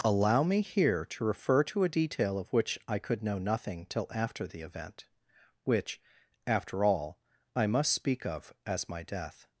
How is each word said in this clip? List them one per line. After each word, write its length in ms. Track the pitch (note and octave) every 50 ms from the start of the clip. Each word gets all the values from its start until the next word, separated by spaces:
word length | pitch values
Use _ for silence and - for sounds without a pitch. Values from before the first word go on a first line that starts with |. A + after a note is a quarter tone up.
| -
"Allow 380 | A2+ G#2 G2+ G2+ G#2+ A2+ B2+
me 200 | D#3 F3 G3 G#3
here 440 | G3+ - - G#3 E3+ B2 F#2+ E2+ F2+
to 180 | _ - - A2
refer 400 | A2 G#2 - - - C3 C3+ D3+
to 180 | - - G3+ F#3+
a 60 | E3
detail 500 | D3+ E3 D#3+ D3+ - - A2+ G2 G2 G2
of 120 | F2+ -
which 280 | - A#2 A2 - - - -
I 100 | - A2
could 240 | G2+ - - A#2 G#2
know 160 | G#2+ G#2 G2+
nothing 480 | F#2+ F#2 G2+ A2 A2+ - - F2+ E2+ E2+
till 220 | _ - A2+ G2 -
after 380 | - A2+ A2+ A2+ - - G#2
the 140 | - - E2
event, 460 | D#2+ D#2 - E2+ D#2+ F2+ - - - _ _ _ _ _ _ _ - _ _ _ _
which, 380 | C3+ A#2+ G#2 - - - - _ _ _ _ _ _ _ _ _
after 360 | - A2+ G2+ - - - F#2+ G2+
all, 360 | G#2 G2 D#2+ D2+ D2+ F#2 _ _ _ _ _ _ _ _
I 120 | B2+ A2
must 260 | G#2 G#2+ C3+ D3 - -
speak 320 | - _ D3 B2+ - -
of 260 | F#2 D#2+ D2+ - - - _ _
as 240 | G#2 F#2+ F2+ - -
my 140 | F2 E2+ E2+
death. 420 | - G2+ F#2 D#2+ D2+ - - - _ _ _